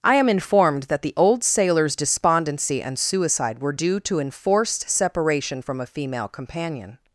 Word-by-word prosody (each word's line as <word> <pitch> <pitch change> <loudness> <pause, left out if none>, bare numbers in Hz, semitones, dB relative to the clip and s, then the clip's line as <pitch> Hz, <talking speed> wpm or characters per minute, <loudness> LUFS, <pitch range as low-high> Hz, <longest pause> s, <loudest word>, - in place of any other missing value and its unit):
I 255 - +6
am 270 -3 +4
informed 185 -7 +3
that 145 +2 -3
the 150 - -5
old 215 +9 +4
sailor's 165 - +3
despondency 150 -2 +1
and 130 0 -8
suicide 160 - 0
were 145 +1 -4
due 170 +7 -1
to 190 -5 -2
enforced 195 - -1
separation 160 -7 0
from 130 +1 -8
a 125 - -6
female 130 -3 -7
companion. 135 - -10
155 Hz, 160 wpm, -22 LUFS, 140-185 Hz, -, I